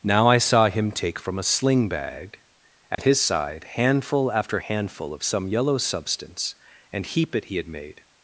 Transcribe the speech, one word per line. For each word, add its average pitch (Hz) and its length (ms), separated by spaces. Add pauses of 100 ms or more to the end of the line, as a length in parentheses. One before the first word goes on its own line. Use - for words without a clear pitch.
Now 104 240
I 120 120
saw 113 280
him 107 240
take 87 280
from 95 180
a 95 60
sling 131 440
bag 73 520 (500)
at - 140
his 135 180
side 78 440 (100)
handful 131 560
after 107 280
handful 98 560
of 73 100
some 95 260
yellow 127 320
substance - 760 (380)
and 98 160
heap 165 260
it 113 120
he 95 120
had 85 120
made. 76 360 (180)